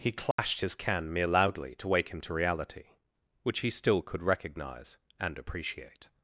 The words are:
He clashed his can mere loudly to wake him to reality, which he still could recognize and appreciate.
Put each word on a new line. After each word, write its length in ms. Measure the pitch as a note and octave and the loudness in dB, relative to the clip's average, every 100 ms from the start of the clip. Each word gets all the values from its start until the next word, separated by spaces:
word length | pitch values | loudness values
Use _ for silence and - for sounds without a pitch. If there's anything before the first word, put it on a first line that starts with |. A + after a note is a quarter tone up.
He 100 | B2 | -2
clashed 500 | A2+ - - G#2+ - | -2 -2 0 0 0
his 180 | F#2+ - | -2 -2
can 360 | - F#2 D#2+ | 0 0 0
mere 140 | E2+ F2 | 0 4
loudly 480 | F2+ G2 - C2+ - | 6 6 2 -10 -8
to 100 | G2 | 2
wake 220 | F2+ E2+ | 2 2
him 100 | E2 | -8
to 120 | - | -6
reality, 520 | E2 F2 E2 D#2+ D#2 - _ _ _ _ _ | 0 0 0 -6 -10 -18 _ _ _ _ _
which 160 | B2 - | -4 -2
he 100 | A#2+ | -4
still 320 | - - G2 | 0 4 4
could 220 | - E2+ | 2 -2
recognize 760 | F2 F#2 E2 D2+ C#2 B1 - - _ _ | 2 2 0 -8 -10 -10 -16 -20 _ _
and 180 | E2+ D2+ | -6 -6
appreciate. 680 | - - - - - _ - _ | -8 -6 -6 -8 -14 _ -20 _